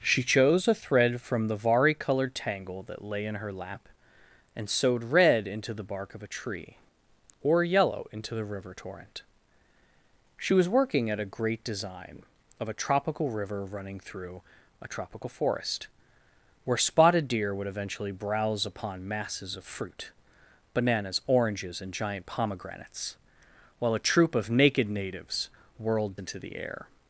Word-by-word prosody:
She 130 - +4
chose 145 - +6
a 230 - +7
thread 120 - +3
from 120 -3 -1
the 110 - -1
vari 120 +8 +5
coloured 135 -3 -1
tangle 95 -5 -6
that - - -12
lay 105 0 -4
in 105 0 -5
her 100 0 -7
lap, 95 +1 -11 0.7
and 105 - -7
sewed 125 +2 +2
red 120 - +6
into 110 +3 -7
the 110 - -8
bark 100 0 -9
of - - -14
a - - -12
tree, - - -8 0.6
or 165 +5 +5
yellow 185 +2 +3
into 110 +2 -8
the 110 -1 -3
river 100 -3 -9
torrent. - - -13 1.1
She 190 - +1
was 185 -2 +6
working 245 - +2
at 105 - -2
a 105 - -2
great 110 +3 -3
design 100 -5 -8 0.4
of - - -5
a - - -4
tropical 145 +2 0
river 105 -3 -5
running 95 0 -10
through 90 -1 -12 0.4
a - - -11
tropical - - -9
forest, - - -2 0.8
where 125 -1 +1
spotted 165 +3 +6
deer 110 -5 -1
would 100 0 -5
eventually 100 0 -6
browse 105 +1 -1
upon 95 -4 -8
masses 100 -2 -5
of - - -15
fruit, - - -9 0.6
bananas, 115 -6 +1
oranges, 105 -9 +1
and 95 -1 -10
giant 100 -2 -4
pomegranates, 100 -6 -6 0.6
while 120 -2 +1
a 110 - 0
troop 165 +6 +5
of 115 -4 0
naked 130 -1 +6
natives 95 -3 -4 0.3
whirled 110 -3 -2
into 95 - -8
the - - -12
air. - - -9
110 Hz, 155 wpm, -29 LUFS, 100-125 Hz, 1.1 s, a